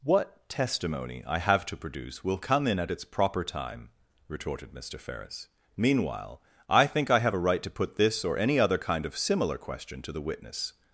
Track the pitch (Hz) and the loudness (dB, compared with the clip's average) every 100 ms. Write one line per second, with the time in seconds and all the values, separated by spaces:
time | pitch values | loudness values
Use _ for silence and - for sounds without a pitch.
0 | 135 196 - _ _ - 127 - 85 71 | 4 2 2 _ _ -2 -2 0 -2 -4
1 | 62 62 62 82 90 98 - 82 78 67 | -6 -10 -4 -2 4 2 2 -10 -10 -10
2 | 62 - 92 95 - 139 139 95 87 87 | -12 -6 -2 -2 0 2 2 0 0 -4
3 | - - 98 90 85 73 62 58 57 _ | -6 0 0 0 -4 -6 -8 -10 -16 _
4 | _ _ _ 73 - 67 71 65 - - | _ _ _ -8 -6 -8 -10 -14 -12 -12
5 | - 58 50 - - _ _ - 240 269 | -10 -10 -12 -14 -16 _ _ 0 4 4
6 | 160 53 52 - _ _ - 110 139 160 | 2 -4 -10 -16 _ _ 4 6 6 2
7 | 135 123 117 95 87 90 90 - 95 - | 4 4 4 4 2 2 -2 -4 -4 4
8 | 107 110 90 - 113 143 98 92 - 82 | 2 4 -2 0 2 4 4 2 0 -2
9 | 76 - - 196 92 65 - 65 - 67 | -2 -4 0 0 0 -2 -6 -10 -10 -12
10 | 65 76 76 - 57 - - _ _ | -8 -6 -4 -6 -8 -8 -8 _ _